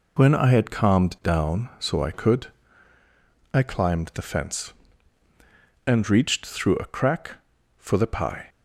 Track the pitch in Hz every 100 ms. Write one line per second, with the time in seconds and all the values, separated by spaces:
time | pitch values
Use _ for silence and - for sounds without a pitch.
0 | _ - 139 151 127 123 107 - 107 95
1 | 90 - 90 82 78 87 123 - - 80
2 | 71 - 113 127 - _ _ _ _ _
3 | _ _ _ _ _ 135 131 - 90 82
4 | 82 - - 85 69 - - _ _ _
5 | _ _ _ _ _ _ _ _ - 117
6 | 104 104 143 - - - 101 - - -
7 | 131 165 - - _ _ _ _ - 95
8 | 113 - 71 - - _